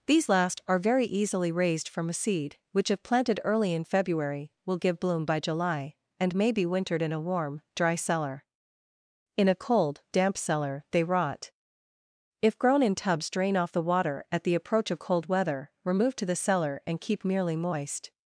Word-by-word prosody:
These 305 -1 +5
last 185 -3 +3
are 185 -1 +3
very 235 +6 +3
easily 190 -3 0
raised 165 -3 0
from 170 -2 -4
a 170 - -4
seed, 165 -7 -2 0.2
which, 195 +1 +1
if 200 -2 0
planted 240 -3 +2
early 205 -3 +2
in 165 0 -2
February, 155 -6 -1 0.2
will 185 -1 -1
give 175 -1 0
bloom 175 -3 0
by 155 0 0
July, 155 -2 -2 0.2
and 185 -1 0
may 210 +5 +3
be 200 -6 +1
wintered 180 -2 -1
in 160 -1 -1
a 160 - -3
warm, 155 -4 -3
dry 170 -1 +2
cellar. 150 -5 -2 0.9
In 200 -3 +5
a 190 - +6
cold, 185 - +1
damp 190 0 +3
cellar 145 -3 -2
they 170 -1 +4
rot. 180 - -1 0.9
If 220 0 +4
grown 265 +3 +5
in 215 -6 +4
tubs 175 -5 -1
drain 190 +1 0
off 175 -1 0
the 175 - 0
water 175 -4 0
at 170 -1 -1
the 180 - +2
approach 220 +6 0
of 175 - -4
cold 170 -4 -1
weather, 155 -7 -1
remove 210 +8 +2
to 205 - -3
the 180 -1 -1
cellar 165 -8 0
and 165 -1 -3
keep 210 +1 -3
merely 190 -4 0
moist. 160 -4 -4
180 Hz, 190 wpm, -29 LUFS, 160-195 Hz, 0.9 s, a